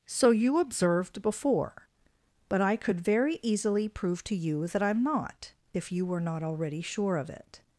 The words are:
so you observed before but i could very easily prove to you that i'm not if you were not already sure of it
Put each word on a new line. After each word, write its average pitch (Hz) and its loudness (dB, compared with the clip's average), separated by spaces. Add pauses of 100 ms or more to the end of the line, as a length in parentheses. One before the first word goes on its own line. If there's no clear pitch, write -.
so - 6
you 240 4
observed 185 0
before - -2 (600)
but 190 2
i 196 2
could 180 -2
very 247 2
easily 214 0
prove 180 -4
to 208 -2
you 160 -2
that 202 0
i'm 214 2
not - -4 (200)
if 175 -6
you 180 -2
were 175 -2
not 160 -4
already 160 -4
sure 190 -2
of 143 -4
it - -18 (160)